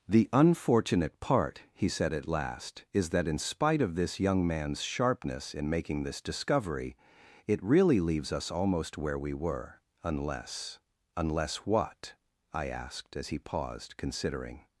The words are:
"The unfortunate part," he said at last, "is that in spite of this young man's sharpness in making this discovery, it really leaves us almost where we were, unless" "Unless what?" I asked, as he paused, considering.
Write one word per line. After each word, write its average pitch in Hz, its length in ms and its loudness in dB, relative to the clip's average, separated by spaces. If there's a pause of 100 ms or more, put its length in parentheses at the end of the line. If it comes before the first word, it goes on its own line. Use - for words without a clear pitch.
"The 101 260 6
unfortunate 117 840 4
part," 98 420 0 (120)
he - 140 0
said 82 240 0
at 76 160 -4
last, 69 640 -6
"is 87 200 0
that 87 160 2
in 78 100 0
spite 151 440 0
of 90 140 0
this 87 240 0
young 95 260 4
man's 76 360 0
sharpness 78 720 -2
in 73 160 -4
making 78 340 -2
this 69 180 -6
discovery, 78 760 -2 (520)
it 104 160 0
really 143 360 6
leaves 82 320 0
us 73 200 -4
almost 87 460 0
where 73 220 -2
we 71 140 -4
were, 69 460 -6 (240)
unless" 73 760 -4 (360)
"Unless 80 420 0
what?" - 580 -2 (380)
I 78 140 -4
asked, 62 480 -10
as 71 140 -6
he 80 100 -4
paused, 64 580 -8
considering. 65 680 -6 (160)